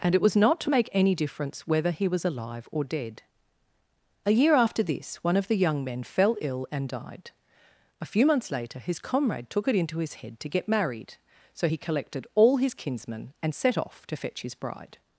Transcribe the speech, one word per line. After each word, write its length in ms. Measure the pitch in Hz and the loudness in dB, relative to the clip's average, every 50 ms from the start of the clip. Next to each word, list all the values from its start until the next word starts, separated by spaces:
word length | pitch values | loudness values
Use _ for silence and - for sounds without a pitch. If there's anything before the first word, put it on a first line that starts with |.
And 140 | - 180 175 | 2 4 2
it 60 | 185 | 4
was 140 | 202 214 - | 4 4 4
not 240 | 208 208 240 330 - | 6 4 4 2 0
to 100 | - 302 | 0 0
make 180 | 294 254 233 - - | 2 2 0 0 2
any 200 | 196 190 196 185 | 2 4 4 2
difference 540 | 151 156 143 - - 147 139 - - - | 0 -2 -6 -4 -6 -6 -6 -6 -10 -2
whether 240 | - 156 156 151 175 | 0 0 2 2 0
he 160 | 160 - 202 | 0 0 -2
was 180 | 185 175 175 - | 0 0 0 -2
alive 420 | 180 147 123 113 117 120 120 117 - | -2 -4 -4 -8 -8 -8 -10 -12 -6
or 120 | - 156 143 | -4 -4 -4
dead. 380 | 123 160 151 123 113 110 - _ _ _ _ _ _ _ _ _ _ _ _ _ _ _ _ _ _ _ _ _ | -2 -4 -6 -6 -8 -10 -14 _ _ _ _ _ _ _ _ _ _ _ _ _ _ _ _ _ _ _ _ _
a 80 | 202 | 2
year 220 | 214 226 277 320 311 | 4 4 6 6 6
after 300 | 262 233 220 - - 202 | 6 4 2 2 0 0
this 320 | 170 147 - - - - | 0 -2 -4 -6 -12 -14
one 200 | - - 175 175 | -4 -2 2 2
of 100 | 196 190 | 2 2
the 100 | - 220 | 2 2
young 260 | 190 185 160 151 143 135 | 2 2 2 2 0 -4
men 200 | 131 123 - - | -4 -6 -6 -8
fell 340 | - - - 190 214 233 220 | -4 2 2 2 2 2 0
ill 240 | - 139 127 127 131 - | -4 -4 -4 -4 -6 -6
and 180 | - 139 139 131 | -4 -6 -4 -4
died. 400 | 135 117 123 - - - - - _ _ _ _ _ _ _ _ _ _ _ _ _ _ | -6 -8 -10 -12 -14 -16 -18 -20 _ _ _ _ _ _ _ _ _ _ _ _ _ _
A 80 | 120 | -12
few 180 | - - 202 262 | -2 2 4 4
months 240 | 311 302 262 - - | 4 4 2 0 -2
later 300 | 147 123 120 117 - 135 | -4 -4 -4 -6 -10 -8
his 200 | - - 170 - | -6 -4 -6 -6
comrade 520 | - - - 277 302 233 147 123 120 _ | -4 -2 0 0 2 0 0 -2 -6 _
took 160 | - 202 202 | -4 -2 0
it 80 | 269 240 | 2 2
into 240 | 190 165 156 160 165 | 2 0 0 -2 -4
his 160 | 165 151 - | -4 -4 -6
head 240 | - - 113 117 _ | -12 -12 -14 -12 _
to 100 | - 147 | -10 -4
get 180 | 139 185 - | -4 -2 0
married. 500 | - 220 214 185 139 120 110 110 - - _ _ _ _ _ _ _ _ | 0 0 0 0 -2 -4 -6 -10 -14 -18 _ _ _ _ _ _ _ _
So 140 | - - | -2 0
he 120 | 151 160 - | 0 0 -2
collected 480 | - - 160 147 - _ - 135 - - _ | -2 -2 -2 -2 -2 _ -8 -10 -10 -2 _
all 220 | 214 214 247 277 | 6 6 6 6
his 180 | 254 254 262 - | 4 0 -2 -2
kinsmen, 600 | - - - 127 117 - - 113 113 113 127 - _ | -4 -6 -6 -6 -4 -6 -8 -8 -8 -10 -14 -10 _
and 120 | - 156 151 | -4 -4 -4
set 220 | - - 254 226 | 0 0 0 0
off 300 | 165 - - - - - | 0 -6 -6 -10 -20 -12
to 100 | - 156 | -10 -8
fetch 260 | - - - _ - | -6 -6 -8 _ -8
his 120 | - 131 - | -10 -10 -10
bride. 440 | _ - 120 - - 82 - - _ _ _ _ | _ -10 -10 -10 -10 -16 -20 -20 _ _ _ _